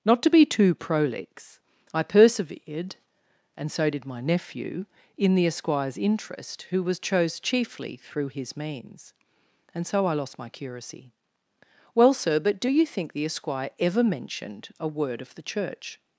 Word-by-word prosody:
Not 230 +3 +4
to 320 - +6
be 325 -3 +10
too 200 -9 +4
prolix; 150 -6 -4 0.3
I 160 - +1
persevered, 190 -4 +4 0.6
and 150 +1 -7
so 155 -2 +1
did 145 -3 -7
my 130 -3 -10
nephew, 170 +5 -3 0.3
in 190 -2 +4
the 180 -2 +4
esquire's 145 -5 -2
interest, 215 +1 -3
who 185 +1 +1
was 180 -1 -2
chose 170 -4 0
chiefly 245 - -3
through 140 +2 -6
his 135 -2 -9
means; 150 -5 -11 0.6
and 170 0 -4
so 195 +1 +1
I 170 - 0
lost 140 -4 -5
my 120 -2 -11
curacy, 125 -1 -13 0.8
Well, 245 +3 +8
sir, 160 -11 +1
but 200 +4 0
do 250 - -1
you 310 +5 +4
think 185 - -7
the 150 +1 -3
esquire 140 -4 -5
ever 175 +8 +2
mentioned 140 - -4
a 160 - -3
word 150 -6 -4
of - - -15
the - - -16
church? - - -7
165 Hz, 165 wpm, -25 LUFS, 145-200 Hz, 0.8 s, be